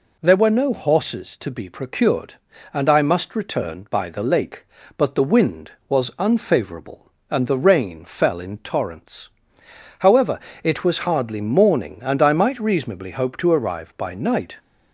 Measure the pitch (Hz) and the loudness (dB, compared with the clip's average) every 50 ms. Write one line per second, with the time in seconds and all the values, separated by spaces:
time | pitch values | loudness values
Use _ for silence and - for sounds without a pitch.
0 | _ _ _ _ - 165 190 190 220 220 214 233 277 285 220 - - 147 151 160 | _ _ _ _ 4 4 4 6 4 2 2 2 0 -2 -4 -2 0 2 2 2
1 | - - - 98 90 - - _ - 147 127 123 98 90 - - 135 127 - - | 0 -2 -10 -10 -12 -14 -18 _ -10 -10 -8 -8 -10 -12 -10 -12 -12 -10 -2 0
2 | 240 208 117 85 - - - _ _ _ _ - - - - 147 139 151 147 151 | 2 2 2 0 -4 -12 -20 _ _ _ _ -20 -20 -8 -6 -2 2 4 4 4
3 | 147 143 170 180 - _ - 220 202 - - 123 95 82 80 90 101 _ - 101 | 4 2 0 0 -2 _ -6 -8 -6 -4 -6 -6 -4 -6 -8 -12 -10 _ -4 -4
4 | 92 87 80 101 104 127 175 151 95 - - - _ _ _ - - - _ - | -4 -4 -6 -6 -2 0 0 -2 -2 -4 -12 -20 _ _ _ -20 -20 -20 _ -2
5 | 147 135 _ - 139 139 196 247 190 113 82 78 78 - - _ _ _ 139 131 | -2 0 _ -2 0 4 4 4 4 2 -2 -8 -16 -20 -20 _ _ _ -2 -2
6 | 123 123 _ - 185 214 233 220 - - 175 127 101 92 87 82 - - - _ | -2 -2 _ -4 0 0 0 0 0 0 0 0 0 -4 -12 -16 -14 -16 -20 _
7 | _ _ _ _ _ _ - 135 127 117 139 127 139 190 190 151 113 92 82 80 | _ _ _ _ _ _ -4 -2 0 0 -2 2 4 4 4 4 2 -4 -8 -16
8 | 82 - - - 165 131 90 87 90 92 104 107 _ - - 151 117 90 82 80 | -20 -20 -2 0 0 0 0 -4 -8 -10 -12 -12 _ -6 -4 -4 -4 -4 -8 -14
9 | _ - - - - - _ _ _ _ _ _ _ - - - - - - _ | _ -20 -20 -20 -20 -20 _ _ _ _ _ _ _ -20 -20 -20 -20 -20 -12 _
10 | - 190 220 262 254 165 127 - - - - - - 165 151 - - 180 160 - | 4 6 6 6 4 0 -4 -6 -8 -20 -20 -4 -2 -2 -2 0 0 0 0 0
11 | - 180 170 143 123 113 107 107 104 107 123 175 214 208 170 123 87 76 - 95 | -2 -2 0 0 -2 -4 -6 -6 -4 0 4 4 4 4 4 0 -2 -6 -14 -8
12 | 123 131 139 139 151 147 151 160 190 254 269 240 214 220 202 160 123 123 98 87 | -4 -4 2 4 4 4 4 4 2 0 0 -2 -2 -2 -2 -2 -2 -6 -10 -10
13 | 92 95 85 113 131 127 131 - - 175 165 147 113 98 87 82 82 - _ - | -10 -10 -4 -4 -4 -4 -4 -2 2 2 2 2 0 -2 -6 -6 -10 -14 _ -8
14 | 101 90 92 92 143 226 254 151 90 82 - - _ _ _ _ _ _ | -8 -8 -6 -6 -4 -2 -2 -2 -4 -8 -16 -20 _ _ _ _ _ _